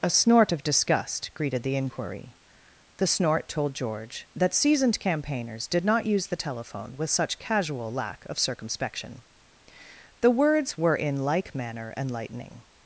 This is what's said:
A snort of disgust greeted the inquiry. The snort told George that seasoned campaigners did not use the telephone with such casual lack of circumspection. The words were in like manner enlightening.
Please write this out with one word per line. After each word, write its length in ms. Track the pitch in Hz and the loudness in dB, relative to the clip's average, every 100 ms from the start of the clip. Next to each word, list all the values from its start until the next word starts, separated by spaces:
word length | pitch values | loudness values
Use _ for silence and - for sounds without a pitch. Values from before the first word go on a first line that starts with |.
A 60 | 175 | 2
snort 420 | - - 233 214 | 4 6 8 6
of 120 | 151 | 2
disgust 640 | 147 143 - 135 101 - - | 0 0 2 0 0 -8 -10
greeted 260 | - 147 123 | -4 -2 -2
the 140 | 131 | 0
inquiry. 580 | 135 135 - 104 95 123 - _ - - - _ - | -2 -2 -4 -6 -8 -12 -20 _ -20 -20 -20 _ -2
The 80 | |
snort 420 | 190 - 165 160 - | 0 2 2 2 -2
told 280 | 156 147 | -2 -2
George 520 | 135 117 107 113 - - | -2 -4 -4 -8 -14 -14
that 200 | - 180 | 0 2
seasoned 440 | - 285 294 262 - | 4 4 4 4 2
campaigners 680 | 196 156 143 131 117 113 - | 0 -2 -2 -6 -6 -8 -2
did 180 | 175 | 0
not 220 | 185 226 214 | 2 2 2
use 200 | 202 - | 0 0
the 80 | |
telephone 640 | 170 151 120 117 101 104 131 | -4 -4 -6 -8 -10 -10 -6
with 140 | 156 | -2
such 260 | - 165 - | 0 0 -4
casual 560 | - 220 156 135 113 | 0 0 0 -4 -4
lack 320 | 127 107 - | -4 -6 -8
of 140 | - - | -8 -2
circumspection. 840 | - 120 110 - 123 - - - _ _ _ _ - - - - - _ | -2 -4 -8 -4 -4 -6 -12 -16 _ _ _ _ -20 -20 -20 -20 -20 _
The 100 | 240 | 4
words 440 | 240 294 311 277 | 6 6 4 0
were 200 | - 165 | 0 2
in 280 | 151 147 139 | 2 0 0
like 300 | 135 170 - | 0 0 -2
manner 400 | 135 120 113 113 | -6 -6 -8 -8
enlightening. 680 | - 135 120 113 120 - 117 - _ | -6 -4 -4 -6 -10 -12 -16 -20 _